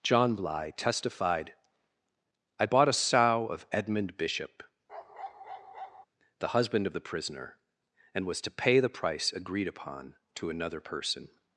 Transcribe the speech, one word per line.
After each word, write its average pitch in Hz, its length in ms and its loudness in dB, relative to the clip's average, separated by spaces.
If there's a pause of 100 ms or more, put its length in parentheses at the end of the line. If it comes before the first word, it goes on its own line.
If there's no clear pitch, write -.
John 123 300 6
Bly 78 380 -4
testified: 90 800 -2 (1040)
"I 104 80 2
bought 131 240 6
a 135 40 2
sow 117 540 4
of 85 240 -8
Edmund 104 460 -2
Bishop, - 460 -6 (1800)
the - 100 -6
husband 113 380 0
of 87 80 -4
the 85 80 -6
prisoner, 71 560 -10 (560)
and 95 100 -2
was 87 160 -4
to - 100 -8
pay 131 300 4
the 127 80 2
price - 460 -4
agreed 92 340 -4
upon 69 480 -12 (200)
to 85 120 -6
another 82 320 -4
person. 71 480 -6 (280)